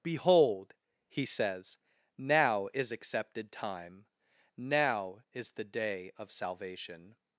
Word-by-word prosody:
"Behold," 165 - +5 0.3
He - - -3
says, 95 -1 -1 0.4
"now 135 -8 +4
is 135 -3 -1
accepted 110 -1 -5
time, 95 +1 -9 0.5
now 125 -7 +1
is 125 -3 -8
the - - -8
day 100 -2 -4
of - - -12
salvation." 90 +1 -7
105 Hz, 105 wpm, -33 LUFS, 95-130 Hz, 0.5 s, Behold